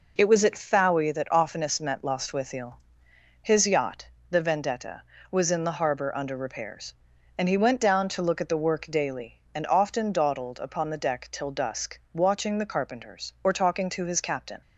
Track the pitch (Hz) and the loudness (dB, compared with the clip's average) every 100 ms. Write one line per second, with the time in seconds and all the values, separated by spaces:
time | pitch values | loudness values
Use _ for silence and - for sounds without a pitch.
0 | _ - 202 220 208 - - 208 185 170 | _ 2 6 6 6 0 0 4 4 4
1 | 151 151 - 165 156 170 151 - 151 135 | 2 -2 2 2 2 -2 -4 -2 -4 -4
2 | 135 131 - 139 131 131 123 123 _ _ | -4 -4 -4 -6 -6 -8 -10 -16 _ _
3 | _ _ _ _ - 214 208 175 117 - | _ _ _ _ 2 2 4 2 2 -6
4 | - - _ 175 165 151 143 123 104 87 | -20 -20 _ 0 2 0 -2 -4 -8 -14
5 | _ - - 185 170 175 165 156 160 139 | _ -20 -4 0 2 0 0 0 0 0
6 | 139 139 139 131 131 - 104 - - _ | -2 -4 -6 -6 -8 -8 -12 -12 -16 _
7 | _ _ _ - 180 196 226 254 208 190 | _ _ _ -2 0 4 4 4 4 4
8 | 196 - 175 165 156 160 160 156 - 151 | 0 0 0 0 0 0 0 -2 -2 -2
9 | 143 127 117 _ _ 151 156 175 202 226 | -2 -6 -12 _ _ -10 2 2 4 0
10 | 214 180 147 135 123 123 156 175 156 156 | 0 2 2 0 -8 -10 -8 -4 -4 -2
11 | 143 123 - - 143 139 123 - - - | -2 -2 -8 -8 -6 -2 -4 -4 -10 -12
12 | _ 165 185 202 208 208 208 147 127 120 | _ 0 2 2 -2 -4 -2 -4 -4 -8
13 | 214 202 - _ 190 185 185 175 185 - | -14 -16 -16 _ 0 2 0 2 -4 -4
14 | 175 170 - 156 - 98 _ | -2 -2 -2 -6 -6 -16 _